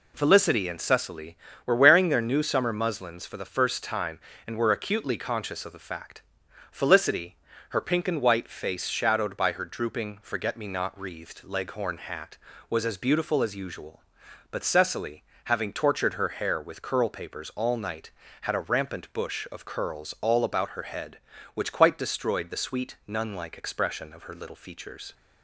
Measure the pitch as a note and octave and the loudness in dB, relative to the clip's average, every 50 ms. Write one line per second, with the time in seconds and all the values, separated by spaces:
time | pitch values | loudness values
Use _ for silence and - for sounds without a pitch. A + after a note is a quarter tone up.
0 | _ _ - - D3 D3 F#3 G3+ - F3 C3+ G#2+ F#2+ F2 F2 E2+ - - C3 B2 | _ _ -4 0 6 8 8 8 8 6 2 0 0 -2 -6 -6 2 2 2 2
1 | - - F2 D#2+ D#2 D#2+ - _ - - - - _ - A#2+ A#2+ C#3 C#3+ D#3+ F#3 | 2 -6 -10 -10 -10 -12 -14 _ -20 -20 -20 -10 _ 0 4 10 10 10 10 10
2 | F#3 E3+ D3 A#2+ A2+ A#2 C3 D3 D3+ - - C3 B2 A#2 G#2+ G#2 A2+ A2+ G#2+ - | 6 4 2 2 2 2 0 0 0 0 0 2 2 2 0 0 0 0 -2 -4
3 | F#2+ F2 E2+ F2 - - - G2 F#2+ - - C3 B2+ B2 - - - - A2+ G2+ | -10 -12 -10 -12 -12 -12 -10 -10 -10 -6 2 2 2 2 2 -6 -6 -6 -4 -2
4 | F2+ E2 D#2+ D#2+ - - - - - - A2+ A2 A#2 A2 G#2 - - - G3+ A3+ | -2 -4 -6 -10 -16 -20 -20 -16 -10 -8 -2 2 4 4 2 2 0 -2 -2 -2
5 | G3+ C#3+ A#2 F2 - - A#2+ A2+ G#2 - F2+ - - F2 E2 E2 - - F2+ E2 | 0 -2 -4 -2 -2 -2 -2 -2 -2 -6 -10 -10 -10 -12 -14 -14 -8 -8 -8 -8
6 | - - - - _ _ _ _ _ _ - - - - - - C#3 C#3 F#3 G3 | -8 -14 -18 -20 _ _ _ _ _ _ -20 -20 -20 -20 -4 -2 6 6 6 6
7 | - D3 G#2+ F2+ E2+ F2 _ _ _ - - - - _ - A#2 - - F3+ F3+ | 6 2 -2 -2 -6 -10 _ _ _ -20 -20 -20 -16 _ -2 -2 0 2 -2 0
8 | F3 F#3+ F3 D3+ A#2+ B2 A#2 A#2 A#2+ - - - - G2+ F#2 F2+ - - - - | 0 0 -2 4 6 6 6 4 2 -6 -10 -6 -4 -4 -2 -2 -4 -6 -4 0
9 | A#2+ A2+ A2 A2 G#2+ G2+ - - F#2+ F#2 F2 F#2 F#2 F2 - - A#2 A#2 - B2 | 2 4 4 4 2 -2 0 0 0 0 2 -2 -8 -8 -4 -4 -4 -2 -2 -4
10 | A2 G#2 G#2 G#2 - - - F#2 F#2+ G#2+ - A#2 G#2+ G2+ F#2+ F#2 F#2 F#2+ - G2 | -6 -6 -8 -12 -10 -8 -6 -2 -2 -4 -4 -4 -8 -4 -2 -2 -2 -2 -4 -6
11 | G2 F#2+ F2 E2 E2 - - - - - F#2+ F#2+ F#2+ F#2 - G#2+ G2+ F2+ F2 E2+ | -8 -8 -8 -10 -14 -16 -18 -18 -10 -4 -4 -2 -2 -4 -6 -4 -4 -4 -4 -6
12 | - - F2+ D#2+ D#2 - - - - - - - - _ A#2 A#2 G#2+ A2+ G#2 - | -8 -8 -8 -8 -8 -12 -16 -20 -20 -20 -20 -20 -6 _ -2 0 0 0 -4 -2
13 | - B2+ D3+ E3 D3+ - D#3+ C#3 B2 G#2+ F#2+ G2 F#2+ F2+ E2 - D2+ D#2 D#2+ _ | 2 2 2 2 2 0 2 2 2 0 -2 -6 -8 -8 -8 -10 -12 -14 -16 _
14 | _ _ _ _ - - - - - _ - G#2 - - - F3+ F#3 - - A2+ | _ _ _ _ -20 -20 -20 -20 -16 _ -8 -6 -4 2 4 4 4 4 0 -4
15 | F2+ D2+ D2+ - _ _ _ - _ - A#2+ G#2 A2 G#2 - - - C#3+ C#3 - | -6 -6 -8 -12 _ _ _ -18 _ -2 0 0 0 -4 -2 2 2 2 2 2
16 | - G#2 - - G2 F2 - - G#2+ G2 F2 D#2 D2 E2 D#2+ - - - C3+ B2+ | 0 -2 0 0 -2 -2 -2 -4 -2 -2 -2 -2 -4 -8 -12 -12 -6 -2 0 2
17 | A#2+ G#2+ - - F2+ E2 - D2+ D#2+ - - - A2+ A#2+ B2 A#2 G#2 F2+ E2 D#2+ | 2 0 -2 -8 -10 -10 -10 -10 -12 -10 -6 -2 -2 0 0 -2 -4 -6 -8 -8
18 | - - _ _ - - - - - - G#2 G2 E2+ F2+ A2+ C3 C#3 C3+ - F#2 | -12 -18 _ _ -20 -20 -20 -8 -4 -2 -2 -2 0 2 2 2 2 0 -6 -8
19 | - - _ A2+ G2 D#2+ - - - - - F2+ - - - A#2+ G2+ F2 D#2+ D2+ | -8 -6 _ -4 -4 -4 -4 -8 -8 -8 -12 -12 -12 -8 -4 -2 -2 -2 -4 -6
20 | D#2 - - _ - A2+ A#2 A#2+ A#2+ G2 - F#2+ G2 - - - - - - F2+ | -8 -10 -8 _ 2 4 4 4 4 2 0 -2 -2 -2 -4 -10 -10 -6 -6 -8
21 | D#2+ D#2 - - _ _ - - - - _ A2 G#2 - - - D#3+ E3+ D#3 - | -8 -8 -12 -20 _ _ -20 -20 -20 -10 _ -4 -4 -4 6 6 6 6 6 0
22 | C3 - - - - A#2 G2+ F#2 F2 F2 - - - - - B2+ B2+ - - _ | -6 -4 -4 -2 0 0 0 0 -2 -4 -6 -8 -6 -2 -2 -4 -4 -4 -10 _
23 | _ - G#2 A2 A2+ A2 G2+ F#2 E2+ E2 - - - - - - G2+ F2+ - - | _ -6 -4 -2 -2 -2 -4 -6 -6 -6 -8 -10 -12 -10 -2 0 0 0 0 -6
24 | - D#2 D2+ E2 - - F2 E2+ F2 D#2+ D#2+ - - F2+ E2+ - - - C2 - | -10 -12 -12 -14 -12 -12 -10 -10 -10 -10 -10 -12 -12 -12 -12 -12 -12 -14 -12 -12
25 | - - - _ _ _ _ _ | -14 -16 -18 _ _ _ _ _